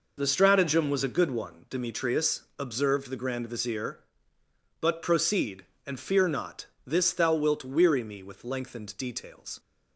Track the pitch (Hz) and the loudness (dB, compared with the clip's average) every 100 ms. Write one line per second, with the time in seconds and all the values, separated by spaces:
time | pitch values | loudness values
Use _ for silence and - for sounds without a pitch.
0 | _ - 139 - 196 196 165 160 147 143 | _ -6 -4 4 6 6 4 2 2 0
1 | 131 113 160 120 92 82 - 127 120 110 | 0 2 2 0 -4 -12 -8 -4 -4 -2
2 | 123 135 156 - _ - 135 113 139 139 | 0 0 0 -4 _ -10 -8 -2 0 0
3 | 123 127 127 120 117 117 120 107 117 160 | -2 -6 -4 -4 -4 -4 -4 -2 -4 -8
4 | _ _ _ _ _ _ _ _ 160 165 | _ _ _ _ _ _ _ _ 0 0
5 | - 170 - 202 123 95 - _ - 135 | 2 2 4 0 -2 -6 -16 _ -10 -10
6 | - 196 185 131 90 - - _ - 165 | 0 2 4 0 -6 -12 -20 _ -2 0
7 | 175 - 165 160 151 151 131 139 175 139 | 0 2 2 4 2 0 -2 4 4 4
8 | 110 101 95 98 123 131 127 113 104 - | -2 -10 -12 -12 -6 -6 -6 -8 -10 -8
9 | 127 110 87 80 - - _ _ _ | -8 -8 -12 -16 -14 -14 _ _ _